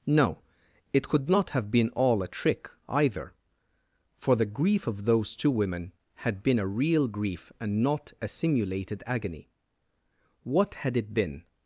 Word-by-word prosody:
No; 145 -3 +4 0.5
it 135 0 +3
could 145 -1 +1
not 195 +1 +4
have 125 -7 -1
been 115 0 +4
all 120 -6 +2
a - - -6
trick, - - -1 0.2
either, 140 -6 0 0.8
for 130 -2 +3
the 115 - +3
grief 170 - +1
of 100 -1 -4
those 115 -1 +3
two 145 +6 +2
women 90 -6 -2 0.2
had 100 -5 -3
been 130 -2 +4
a 100 - -1
real 140 +7 +2
grief 105 -4 -5
and 110 0 -1
not 145 +3 0
a - - -4
simulated 105 - -1
agony. 105 - -4 0.9
What 175 - +1
had 130 -3 -1
it 110 -1 -5
been? 85 -8 -1
115 Hz, 160 wpm, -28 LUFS, 100-140 Hz, 0.9 s, No